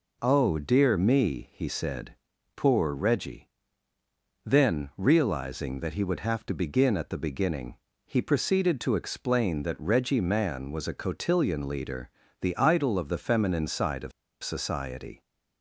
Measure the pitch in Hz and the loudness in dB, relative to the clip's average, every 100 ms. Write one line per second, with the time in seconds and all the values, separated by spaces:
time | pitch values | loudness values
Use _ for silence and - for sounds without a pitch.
0 | _ _ 123 143 117 78 76 127 139 92 | _ _ 2 4 4 2 4 4 6 6
1 | 98 139 98 64 58 _ 78 - 78 64 | 4 4 2 0 -8 _ -6 -2 -4 -4
2 | - - _ _ _ - 143 117 78 69 | -10 -18 _ _ _ 0 2 4 2 0
3 | 101 120 69 58 _ _ _ _ _ _ | 0 0 -2 -12 _ _ _ _ _ _
4 | _ _ _ _ 110 139 127 78 71 - | _ _ _ _ 2 4 4 2 -4 0
5 | 98 165 123 76 67 - 69 67 80 80 | 4 4 2 -2 -4 -6 -4 -4 -4 -2
6 | 92 85 113 113 - 80 80 127 135 92 | -2 -2 -2 -4 -4 -4 0 2 2 0
7 | - 78 76 69 92 73 62 - _ _ | -4 -4 -6 -2 -2 -2 -8 -14 _ _
8 | _ 127 - 135 - 190 180 147 - 98 | _ -4 0 -2 2 0 0 -2 -2 -2
9 | - - 123 123 113 76 76 73 78 120 | -4 -8 -2 0 2 0 -2 -4 0 0
10 | - 131 87 107 98 65 67 78 80 76 | 2 0 2 0 0 -4 -6 -6 -6 -6
11 | 98 85 - 180 123 76 69 71 64 64 | -6 -4 -2 0 0 -2 -4 -4 -6 -8
12 | 64 _ _ _ 95 90 139 170 139 98 | -12 _ _ _ -2 2 2 2 0 -2
13 | 73 82 - 117 101 85 78 - 85 67 | -2 -4 0 0 2 0 -2 -2 -4 -4
14 | 67 - _ _ - 80 - 73 67 64 | -10 -14 _ _ -8 -6 -4 -4 -6 -8
15 | 55 55 _ _ _ _ | -12 -14 _ _ _ _